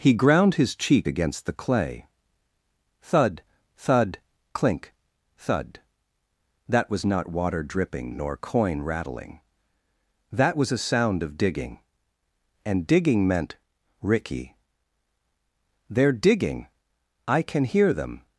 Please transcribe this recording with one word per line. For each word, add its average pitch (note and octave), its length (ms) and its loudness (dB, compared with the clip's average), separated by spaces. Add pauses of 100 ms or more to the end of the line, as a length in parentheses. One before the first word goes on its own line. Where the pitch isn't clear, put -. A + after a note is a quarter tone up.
He C3 140 6
ground D#3 400 4
his C3 180 0
cheek - 340 2
against D2+ 380 -4
the - 60 -6
clay. D2+ 560 -4 (920)
Thud, A2+ 420 0 (340)
thud, A#2+ 420 0 (340)
clink, - 400 -2 (440)
thud. C#2 440 -6 (880)
That A#2 200 2
was G2 160 -4
not G2 220 0
water E2+ 360 -2
dripping C#2+ 520 -6
nor D2 220 -6
coin F#2+ 440 -2
rattling. D#2 600 -8 (920)
That C#3+ 260 0
was C#3+ 160 0
a B2+ 60 0
sound G#2+ 460 0
of D2+ 120 -8
digging. D2 440 -2 (880)
And F#2+ 200 -2
digging D3+ 400 2
meant F2+ 300 0 (460)
"Ricky! C#2 560 -4 (1300)
They're C3 220 4
digging! A2+ 560 0 (580)
I C#3 160 2
can D3+ 220 -2
hear G3 300 2
them!" B1+ 320 -8 (140)